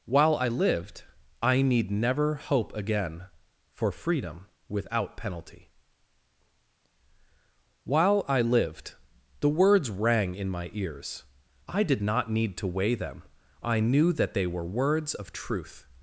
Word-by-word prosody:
While 150 +5 +5
I 125 -3 0
lived 105 -5 -1 0.4
I 130 +2 +5
need 120 -6 +2
never 130 +8 +1
hope 140 -5 -1
again 100 -5 -3 0.4
for - - -2
freedom 95 +3 -4 0.2
without 100 -1 -3
penalty. 85 -2 -9 2.1
"'While 185 - +3
I 135 -3 +3
lived'; 115 -10 0 0.5
the 145 - +4
words 185 - +5
rang 105 -2 +1
in 95 0 -4
my 90 -1 -5
ears. 85 -12 -6 0.4
I 205 +4 +1
did 135 - +1
not 110 +3 0
need 110 -4 -1
to 95 - -3
weigh 95 +6 0
them; - - -8 0.4
I 115 -2 +1
knew 145 +10 +4
that - - -1
they 95 -2 +1
were 85 -1 -4
words 145 - 0
of 100 - -10
truth. 65 - -7
115 Hz, 135 wpm, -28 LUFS, 95-140 Hz, 2.1 s, While